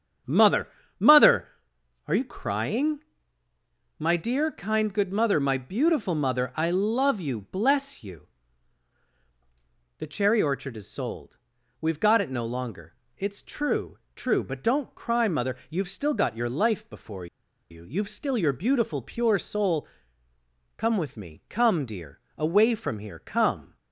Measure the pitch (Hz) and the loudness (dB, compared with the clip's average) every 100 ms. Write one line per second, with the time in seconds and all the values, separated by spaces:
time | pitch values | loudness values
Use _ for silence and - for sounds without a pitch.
0 | _ _ - 165 214 127 - _ _ _ | _ _ -2 4 4 4 -4 _ _ _
1 | 220 302 202 107 - _ _ _ _ _ | 6 8 8 6 -2 _ _ _ _ _
2 | - 190 269 - 110 101 120 214 302 302 | -2 -2 -2 -6 -4 -2 0 0 0 -2
3 | _ _ _ _ _ _ _ _ _ _ | _ _ _ _ _ _ _ _ _ _
4 | 160 175 226 262 311 - 196 220 214 208 | -2 0 0 0 -2 -4 -2 0 0 0
5 | 185 196 226 175 139 135 127 196 320 311 | -2 0 2 2 2 0 -2 0 2 2
6 | 202 156 139 127 127 - 170 180 208 233 | 0 0 0 0 -2 -2 0 0 0 2
7 | 277 214 156 113 101 185 240 285 - - | 0 0 -2 -4 -6 0 2 2 -2 -10
8 | 104 82 - _ _ _ _ _ _ _ | -12 -12 -18 _ _ _ _ _ _ _
9 | _ _ _ _ _ _ _ _ _ _ | _ _ _ _ _ _ _ _ _ _
10 | 156 - 202 226 151 135 135 113 98 - | -10 -2 2 2 2 0 -6 -10 -10 -6
11 | 123 87 71 _ _ _ _ _ 160 156 | -4 -6 -10 _ _ _ _ _ -4 2
12 | 214 220 156 127 117 123 123 87 80 _ | 2 2 2 -2 -2 -4 -4 -8 -16 _
13 | _ _ 202 - - - 294 165 87 - | _ _ -6 -6 -14 -4 0 0 -2 -14
14 | _ - 254 170 98 127 226 285 233 - | _ -8 0 0 0 -2 2 0 -2 -12
15 | - 233 220 151 123 123 - 165 190 - | -2 0 2 0 -2 -4 -6 -4 -4 -2
16 | 294 240 131 113 120 131 226 220 - 104 | -2 0 0 0 -2 2 0 0 -6 -16
17 | - 98 87 _ _ _ _ 82 87 156 | -10 -8 -8 _ _ _ _ -16 -6 -4
18 | 202 - 285 247 160 127 208 269 - 143 | -4 -4 -2 0 0 0 0 0 0 -4
19 | - - 233 202 - 208 196 160 - _ | -6 -2 0 0 -2 -2 0 0 -4 _
20 | _ _ _ _ _ _ _ - 226 220 | _ _ _ _ _ _ _ -4 0 0
21 | 147 - 87 78 _ - 233 175 123 101 | -2 -6 -12 -14 _ 0 2 2 -2 -6
22 | 76 - _ - 160 185 233 226 151 107 | -8 -16 _ -4 2 4 4 2 -4 -6
23 | 104 82 - 233 202 87 76 _ _ | -8 -12 -6 0 0 -2 -10 _ _